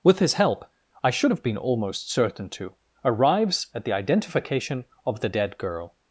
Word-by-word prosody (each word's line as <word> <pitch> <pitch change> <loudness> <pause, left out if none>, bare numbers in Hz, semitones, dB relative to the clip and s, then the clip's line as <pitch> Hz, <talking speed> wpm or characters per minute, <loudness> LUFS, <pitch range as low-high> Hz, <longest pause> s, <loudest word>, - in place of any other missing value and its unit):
With 185 +2 +8
his 180 -5 +5
help 205 +2 +2 0.4
I - - +6
should 290 - +3
have 185 - 0
been 115 -5 -2
almost 110 -6 -2
certain - - 0
to 95 -1 -10 0.3
arrives 140 - +3
at 120 - -7
the - - -3
identification 130 - -1 0.2
of 110 - -2
the - - -1
dead 105 -2 -2
girl." 85 0 -7
125 Hz, 175 wpm, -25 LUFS, -, 0.4 s, With